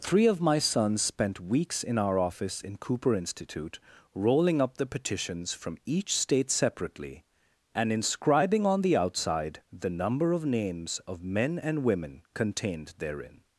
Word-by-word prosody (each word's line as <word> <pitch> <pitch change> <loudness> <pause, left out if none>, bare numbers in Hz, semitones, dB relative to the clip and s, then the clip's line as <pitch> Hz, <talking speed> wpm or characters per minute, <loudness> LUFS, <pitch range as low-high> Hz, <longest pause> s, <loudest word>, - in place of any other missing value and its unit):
Three 195 +6 +5
of 215 -6 +4
my 155 -3 +4
sons 105 -7 +3
spent 100 -3 0
weeks 125 - -1
in 120 -2 -2
our 100 -2 +2
office 95 +1 -2
in 100 +2 -11
Cooper 125 +2 0
Institute, 90 -5 -6 0.4
rolling 145 - +4
up 130 -1 +1
the 140 - -2
petitions 90 -6 -4
from 80 - -9
each 185 +7 0
State 135 -1 +2
separately, 70 - -1 0.5
and 110 +1 +1
inscribing 185 - +3
on 195 0 +3
the 185 -5 +4
outside 80 -3 -1
the - - -5
number 125 - +1
of 175 -2 -1
names 100 - -2
of 90 -1 -11
men 110 - -1
and 155 -3 -2
women 80 - -1
contained 100 -8 -3
therein. 75 -1 -8
110 Hz, 155 wpm, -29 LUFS, 90-150 Hz, 0.5 s, Three